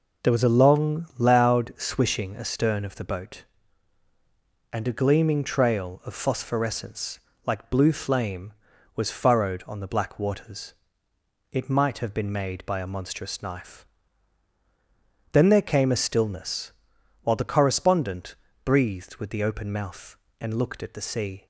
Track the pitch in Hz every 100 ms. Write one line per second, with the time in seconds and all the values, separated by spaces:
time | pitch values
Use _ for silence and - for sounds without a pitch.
0 | _ _ 135 117 120 117 135 147 151 151
1 | 165 - 120 123 120 123 117 - - -
2 | 127 - 95 104 - - 113 104 98 -
3 | 104 92 95 - - _ _ _ _ _
4 | _ _ _ _ _ _ _ 117 117 113
5 | 135 151 160 147 135 - 120 110 92 90
6 | - - - 123 - 117 113 - 104 -
7 | - - _ _ - 110 - 127 151 151
8 | - 131 110 92 98 _ _ _ _ -
9 | 107 - 127 117 101 92 - 104 98 110
10 | 95 - 101 98 - 98 - _ _ _
11 | _ _ _ _ _ 131 131 135 143 -
12 | 113 104 104 101 95 92 - 95 92 98
13 | 90 - 95 - 98 85 - - _ _
14 | _ _ _ _ _ _ _ _ _ _
15 | _ _ _ 143 180 208 - 143 131 120
16 | - 117 110 92 - - - _ _ _
17 | _ _ - 110 110 151 139 - 185 180
18 | 110 90 - - _ _ - 139 120 92
19 | - - 107 107 104 107 104 104 98 -
20 | - _ _ _ 113 113 120 - 95 -
21 | - 117 101 95